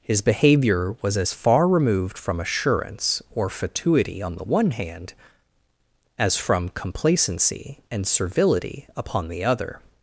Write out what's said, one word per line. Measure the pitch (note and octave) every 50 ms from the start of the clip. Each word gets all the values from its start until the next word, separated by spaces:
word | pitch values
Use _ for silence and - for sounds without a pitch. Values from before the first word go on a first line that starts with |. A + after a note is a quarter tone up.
| _
His | - A2 G2+
behavior | - A#2+ A2+ - - D3 D3 D3 C3 A2+ F#2+ F2 F2+ F#2 G#2 _
was | - G2+ G2+
as | G2 F2+ -
far | - - - A#2+ A#2 C#3+ E3+
removed | F#3 F#3 E3+ D3 A#2+ G#2 F#2+ F#2 F#2+ -
from | - - - F2 E2+
assurance | E2+ - - - - C#3+ A#2 - - - - - - - - - - _
or | - A2+ G2+ F#2+
fatuity | - - - F2+ _ - - E3+ E3 C3+ G#2 - - F#2
on | G2+ F#2 E2+
the | F2 F#2
one | G2+ C#3 G#3 A#3 F3+
hand | A#2 G#2+ G2 E2 E2 F2 F2+ - - _ - - _ _ _ _ _ _ _ _ _ _ _ _ _ _ _ _ _
as | - A2 F#2+ -
from | - - - G2 F2+ F2 E2+
complacency | _ - - F#2 - - - D#3 F3+ F3 - - F2 - - - - - - - C#3 - _ _
and | - G#2 F#2+
servility | - - - G2 F2+ - - F#3+ F#3+ A#2+ F2+ - - - C#3 - - _
upon | - - - - G2+ E2 D#2+
the | E2+ E2+ F#2
other. | A#2 B2+ - E2+ - - - - - _ _